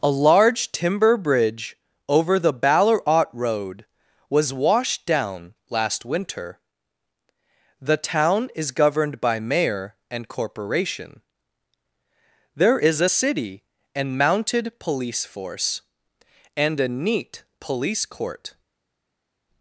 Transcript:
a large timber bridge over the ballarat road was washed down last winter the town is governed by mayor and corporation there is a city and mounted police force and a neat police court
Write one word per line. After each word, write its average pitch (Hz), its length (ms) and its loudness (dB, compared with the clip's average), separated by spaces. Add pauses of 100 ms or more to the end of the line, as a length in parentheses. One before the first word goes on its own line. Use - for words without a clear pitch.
a 143 60 4
large 165 600 4
timber 208 440 2
bridge 120 640 0 (320)
over 165 300 2
the 160 140 2
ballarat 160 800 2
road 104 520 -4 (460)
was 143 200 2
washed 170 540 0
down 101 480 -4 (160)
last 110 360 -2
winter 117 540 -8 (1200)
the 151 180 0
town 170 580 0
is 151 160 -6
governed 147 500 0
by 117 180 0
mayor 110 560 -2 (140)
and 120 180 -8
corporation 107 960 -6 (1300)
there 208 240 4
is 156 240 2
a 180 80 4
city 175 580 -2 (320)
and 135 220 -4
mounted 214 640 0
police 131 440 -4
force - 580 -8 (760)
and 151 240 0
a 127 80 2
neat 156 560 -4 (160)
police 147 440 -4
court - 500 -10 (1040)